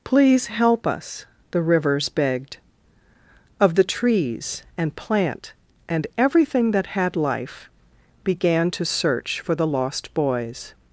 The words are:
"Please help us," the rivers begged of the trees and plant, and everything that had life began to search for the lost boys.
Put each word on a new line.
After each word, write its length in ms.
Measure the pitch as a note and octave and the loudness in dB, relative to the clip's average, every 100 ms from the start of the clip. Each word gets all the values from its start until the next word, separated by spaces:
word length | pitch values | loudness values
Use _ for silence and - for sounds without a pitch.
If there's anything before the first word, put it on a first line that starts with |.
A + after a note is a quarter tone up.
"Please 440 | - C4+ C4+ B3+ - | 2 4 6 4 0
help 380 | G#3+ A#3 A#3 | 0 2 2
us," 400 | - - - - - _ _ | -2 -4 -10 -16 -18 _ _
the 100 | F3 | -2
rivers 480 | D#3+ E3 C#3+ C#3+ - | 2 2 2 0 -2
begged 480 | - C#3 B2+ C3+ - _ _ _ _ _ _ _ _ _ _ | -2 -2 -2 -8 -20 _ _ _ _ _ _ _ _ _ _
of 160 | G3 | 2
the 80 | E3+ | 4
trees 800 | F#3+ - B3 A3 C3+ A2+ - - - | 2 2 0 2 0 -4 -10 -14 -12
and 200 | - D#3+ | -6 -4
plant, 580 | - - G#3+ E3+ - - - _ _ - | -6 -2 0 0 -2 -12 -20 _ _ -4
and 200 | E3 - - | -4 -4 0
everything 540 | C4+ E4+ D4 B3+ A3+ | 2 4 2 0 2
that 160 | G3+ F#3 | 0 -2
had 280 | G3+ F3+ | -2 -2
life 540 | F3 D3 A#2 C3+ - - _ _ _ _ _ | 0 -2 -2 -6 -14 -20 _ _ _ _ _
began 480 | G3 F3+ F3+ E3 E3+ | -4 0 2 2 0
to 120 | - | -2
search 580 | E3+ - E3 B2 - - | -6 -2 0 0 -4 -8
for 140 | - | -4
the 120 | D#3 D#3+ | -2 0
lost 460 | C#3 C3 - - | 0 -2 -6 -6
boys. 600 | - C#3+ B2 A#2 B2 - - _ | -2 0 -2 -6 -12 -18 -20 _